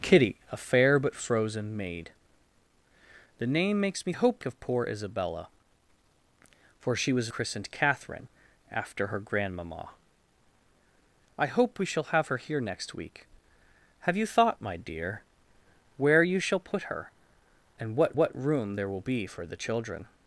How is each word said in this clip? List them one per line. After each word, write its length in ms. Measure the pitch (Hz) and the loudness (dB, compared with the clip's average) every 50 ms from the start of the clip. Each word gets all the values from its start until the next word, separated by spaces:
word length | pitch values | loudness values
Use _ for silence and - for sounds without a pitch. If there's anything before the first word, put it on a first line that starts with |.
Kitty, 360 | - - 190 165 127 98 - _ - - | 6 8 8 8 8 6 2 _ -12 -14
a 60 | - | -12
fair 420 | - - - - 123 127 139 143 143 | -12 -2 2 6 6 6 6 6 4
but 160 | 135 127 - | 2 0 -4
frozen 640 | - - - 120 110 110 110 101 110 104 107 110 | -4 -4 0 0 0 2 0 -2 -6 -6 -6 -6
maid. 320 | 104 98 90 85 85 82 - - _ _ _ _ _ _ _ _ _ _ _ _ _ _ _ _ _ - - - - - _ _ | -6 -6 -6 -6 -8 -10 -14 -18 _ _ _ _ _ _ _ _ _ _ _ _ _ _ _ _ _ -20 -20 -20 -20 -20 _ _
The 100 | - 117 | -6 -2
name 320 | 123 139 160 180 202 208 202 | 0 0 2 2 2 2 0
makes 260 | 202 196 185 - - | 0 0 -2 -4 -6
me 80 | 185 | -6
hope 340 | 165 - 226 247 233 _ - | -2 2 0 0 0 _ -8
of 160 | 131 - _ | -8 -8 _
poor 260 | - - 123 123 120 | -4 -2 -2 0 0
Isabella; 640 | - 107 104 104 95 - 101 92 85 82 82 90 - _ _ _ _ _ _ _ _ _ _ _ _ _ _ _ _ _ _ - - - _ _ - _ _ | -2 -4 -6 -8 -6 -4 -4 -2 -2 -4 -6 -10 -14 _ _ _ _ _ _ _ _ _ _ _ _ _ _ _ _ _ _ -20 -20 -20 _ _ -20 _ _
for 160 | - 127 120 | -2 -2 0
she 180 | - - 143 | 0 0 2
was 180 | 131 123 117 | 2 2 0
christened 440 | 113 - - 117 - - 110 104 - | -2 -4 -6 -6 -4 -6 -8 -10 -10
Catherine 580 | - - 151 143 135 - - - - - 123 - _ _ _ _ _ _ _ _ | -2 2 2 2 2 0 -6 -14 -14 -14 -14 -18 _ _ _ _ _ _ _ _
after 360 | - 110 104 - - - 101 | -6 -6 -6 -6 -4 -4 -4
her 120 | 101 107 101 | -2 -4 -6
grandmama. 720 | 101 - - 104 101 95 90 87 87 85 80 80 - - - _ _ _ _ _ _ _ _ _ _ _ _ _ _ _ _ _ _ _ _ _ _ _ _ _ _ _ _ | -6 -2 -2 -2 -2 -2 -4 -8 -8 -10 -10 -12 -12 -14 -16 _ _ _ _ _ _ _ _ _ _ _ _ _ _ _ _ _ _ _ _ _ _ _ _ _ _ _ _
I 80 | - 147 | -2 -2
hope 340 | 139 - 226 247 233 _ - | 0 4 2 2 2 _ -4
we 60 | 196 | -4
shall 220 | - - 160 151 - | -2 -2 -4 -2 2
have 180 | - 160 156 - | 2 2 2 2
her 100 | 135 123 | -4 -6
here 220 | - - 151 143 | -4 -4 -2 -2
next 340 | 120 101 92 - - - - | -2 -2 -6 -6 -10 -12 -10
week. 300 | - 82 80 _ - - _ - - _ _ _ _ _ _ _ _ _ _ _ _ | -12 -12 -12 _ -20 -20 _ -20 -20 _ _ _ _ _ _ _ _ _ _ _ _
Have 160 | - - 175 | -2 0 0
you 80 | 202 220 | 0 -2
thought, 320 | 208 - - 233 226 - - | 2 4 4 4 4 2 -2
my 160 | - 101 87 | -6 -6 -6
dear, 460 | 85 - - 80 80 82 90 113 110 - _ _ _ _ _ _ - _ _ _ _ _ _ _ | -6 -8 -8 -6 -4 -4 -4 -6 -8 -14 _ _ _ _ _ _ -20 _ _ _ _ _ _ _
where 260 | - 135 147 151 160 170 | 2 4 6 8 6 6
you 160 | 180 185 190 | 4 2 0
shall 200 | - - 196 185 | 0 0 0 -2
put 240 | - - - 190 - | -2 -4 -4 -4 -4
her, 280 | - - 80 - - _ _ _ _ _ _ _ _ _ _ _ _ _ - | -6 -8 -8 -8 -12 _ _ _ _ _ _ _ _ _ _ _ _ _ -8
and 160 | 123 110 110 | -8 -4 2
what 160 | 135 160 - - | 2 2 2 4
what 160 | 143 160 - - | 2 2 2 0
room 420 | - 127 143 156 139 110 101 101 | -4 -2 0 0 0 0 -2 -4
there 140 | 104 101 98 | -4 -4 -4
will 140 | 98 95 | -4 -6
be 260 | - - 131 120 98 90 | -4 -2 -2 -2 -4 -6
for 180 | - - 85 | -8 -12 -10
the 100 | 80 87 | -10 -10
children?" 520 | - - - 113 117 113 110 90 80 - - _ _ _ | -8 -4 -4 -4 -4 -4 -6 -10 -10 -12 -16 _ _ _